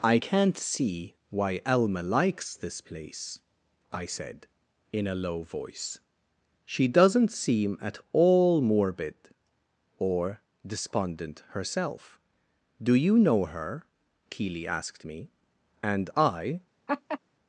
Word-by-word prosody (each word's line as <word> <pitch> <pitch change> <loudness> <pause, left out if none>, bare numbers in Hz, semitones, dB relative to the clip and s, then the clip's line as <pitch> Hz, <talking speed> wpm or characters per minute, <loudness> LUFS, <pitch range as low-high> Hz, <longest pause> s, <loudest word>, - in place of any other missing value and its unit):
"I 115 0 +7
can't 195 +10 +3
see 85 -1 -3
why 100 -2 -2
Alma 115 -9 +2
likes 180 - 0
this - - -8
place," 80 -2 -11 0.5
I - - -6
said, - - -9 0.5
in 105 -2 -2
a 95 - -3
low 85 -3 -4
voice. 80 - -8 0.7
"She 130 - +1
doesn't 195 - +6
seem 105 - 0
at - - -7
all 180 -1 +6
morbid 100 - +1 0.8
or 95 +2 -1 0.2
despondent 85 -5 -5
herself." - - -5 0.6
"Do 125 - +4
you 190 - +6
know 110 - +6
her?" 75 - -9 0.4
Keeley 85 -4 -6
asked - - -5
me, 80 +1 -13 0.5
and 100 -3 -2
I 155 +1 +1
105 Hz, 110 wpm, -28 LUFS, 90-150 Hz, 0.8 s, I